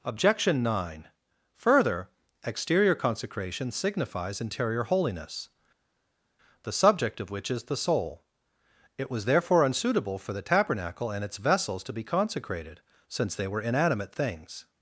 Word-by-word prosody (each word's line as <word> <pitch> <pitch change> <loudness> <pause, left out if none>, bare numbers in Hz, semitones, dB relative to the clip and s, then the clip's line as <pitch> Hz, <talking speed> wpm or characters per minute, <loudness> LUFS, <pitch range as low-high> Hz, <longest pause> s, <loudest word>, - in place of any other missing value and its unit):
Objection 185 - +3
nine: 90 -9 -3 0.4
Further, - - +4 0.3
exterior 185 +2 +3
consecration 110 -1 -3
signifies 120 - -3
interior 115 +1 -2
holiness, 115 - -2 1.1
the - - -7
subject - - +4
of - - -10
which 100 0 -5
is 125 -3 -3
the - - -4
soul. - - -1 0.7
It 135 - -5
was 115 -5 -4
therefore 170 - +5
unsuitable 130 - +1
for 95 +1 -8
the 100 - -6
tabernacle 120 - +1
and 100 -1 -5
its 105 0 -7
vessels 145 - +1
to - - -9
be 110 0 -6
consecrated, 110 - -3 0.3
since - - -3
they 100 - -4
were 105 +3 -3
inanimate 115 - +1
things. 80 -1 -6
115 Hz, 135 wpm, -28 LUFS, -, 1.1 s, therefore